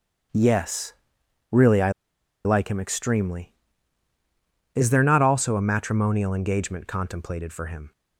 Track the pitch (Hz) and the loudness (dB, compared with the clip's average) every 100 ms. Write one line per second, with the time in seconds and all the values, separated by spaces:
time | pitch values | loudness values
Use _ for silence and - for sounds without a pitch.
0 | _ _ _ 110 117 107 92 - - _ | _ _ _ 2 2 2 -2 -10 -12 _
1 | _ _ _ _ _ 117 127 104 95 - | _ _ _ _ _ 4 6 6 2 -2
2 | _ _ _ _ 98 104 98 98 95 - | _ _ _ _ 0 0 0 -6 -6 -6
3 | 123 113 92 87 85 _ _ _ _ _ | -2 -2 -2 -6 -12 _ _ _ _ _
4 | _ _ _ _ _ _ _ - 117 135 | _ _ _ _ _ _ _ -2 2 4
5 | 139 151 135 135 - 107 101 107 - 110 | 4 4 4 2 0 0 0 -2 -2 0
6 | 104 104 98 95 95 98 92 92 85 95 | 2 0 0 -2 -2 -2 -2 -8 -8 -6
7 | 90 87 - 87 82 - 82 80 76 _ | -6 -8 -8 -8 -8 -10 -10 -10 -14 _
8 | _ | _